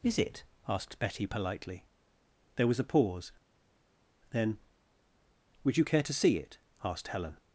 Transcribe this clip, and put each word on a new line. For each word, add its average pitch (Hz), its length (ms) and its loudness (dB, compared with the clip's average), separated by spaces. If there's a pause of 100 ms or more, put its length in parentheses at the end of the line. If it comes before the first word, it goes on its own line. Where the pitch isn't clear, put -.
"Is 233 140 0
it?" - 280 -2 (220)
asked - 300 -6
Betty 101 300 -4
politely. 95 580 -6 (680)
There 123 120 4
was 120 120 2
a - 100 -4
pause. 95 420 2 (1000)
Then, 110 300 0 (1040)
"Would 135 140 4
you 160 60 6
care 151 200 4
to 147 100 -4
see 131 240 4
it?" - 220 -10 (240)
asked 87 240 -4
Helen. 82 300 -6 (160)